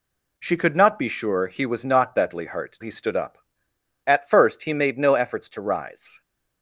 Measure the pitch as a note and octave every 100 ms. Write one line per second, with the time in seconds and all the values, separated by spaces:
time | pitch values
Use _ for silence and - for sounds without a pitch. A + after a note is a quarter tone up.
0 | _ _ _ _ - F3 E3+ D3+ G#3 G#3+
1 | A#2+ - G#2+ F#2 F#2 - C3 A#2 C3 C3
2 | B2 - F2+ E2+ D#2+ F2 D2 - A2+ -
3 | A2+ F#2 D2+ _ _ _ _ _ _ _
4 | - C#3+ - G#3 A#2 - - D3 C#3+ B2
5 | C#3+ C3 B2 A2 - - G2+ F2+ C2+ -
6 | - - _ _ _ _